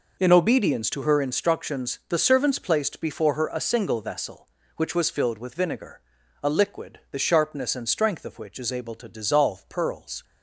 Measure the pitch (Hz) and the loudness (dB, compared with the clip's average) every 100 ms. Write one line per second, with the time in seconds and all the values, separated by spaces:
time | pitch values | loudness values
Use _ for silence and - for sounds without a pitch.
0 | _ _ 180 175 170 254 202 123 110 143 | _ _ 6 6 8 2 2 0 -2 -4
1 | 131 147 135 - 170 165 - 135 123 - | 0 2 0 -2 0 0 -2 -6 -6 -8
2 | _ 165 - 262 285 262 - 151 135 - | _ -2 4 4 4 -2 0 0 0 -4
3 | 160 - 156 131 156 156 - 240 175 117 | -6 0 0 2 -2 -2 -2 -2 0 -2
4 | 107 92 - 90 _ _ _ - 160 175 | -4 -8 -10 -12 _ _ _ -4 -2 0
5 | 160 - 123 107 123 156 180 123 78 - | -2 0 -2 -2 -8 -4 -2 -2 -10 -18
6 | _ _ _ _ 147 156 202 - 95 - | _ _ _ _ 0 2 0 -2 -14 -16
7 | _ 139 - 165 151 147 123 127 117 - | _ -6 2 2 2 -4 -6 -6 -6 0
8 | 214 180 113 - 104 - 117 127 117 110 | 0 -2 -10 -10 -12 -8 -6 -6 -6 -12
9 | 113 107 101 147 135 92 _ - 160 85 | -12 -8 0 2 2 0 _ -4 -2 -4
10 | - - _ _ | -12 -14 _ _